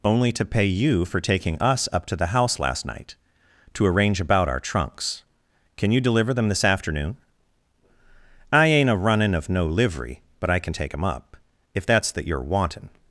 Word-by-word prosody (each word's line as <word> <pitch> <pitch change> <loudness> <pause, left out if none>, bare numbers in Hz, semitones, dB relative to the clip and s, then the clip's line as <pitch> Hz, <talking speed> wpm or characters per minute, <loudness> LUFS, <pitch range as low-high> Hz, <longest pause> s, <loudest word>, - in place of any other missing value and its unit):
"Only 120 +3 +3
to 115 - -2
pay 110 -3 +1
you 100 - +1
for 90 +1 -3
taking 90 -3 -1
us 130 +2 +2
up 90 -1 -2
to - - -4
the 85 - -2
house 125 +3 +1
last 65 -2 -3
night, - - -12 0.6
to - - 0
arrange 100 +1 +2
about 95 -3 +2
our 65 -1 -3
trunks. - - -4 0.5
Can 100 - 0
you 125 - +4
deliver 120 -1 +2
them 120 -4 0
this 95 -2 0
afternoon?" 95 - 0 1.3
"I 155 +3 +7
ain't 145 -4 +5
a 115 - +3
runnin' 105 0 +2
of 80 -3 -4
no 90 -2 0
livery, 80 - -2 0.2
but 90 - -3
I 90 0 +2
can 85 -2 -7
take - - -7
'em - - -7
up, - - -5 0.4
if - - -5
that's - - +3
that - - -8
you're 65 - -3
wantin'." 90 +2 -3
100 Hz, 190 wpm, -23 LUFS, 90-120 Hz, 1.3 s, I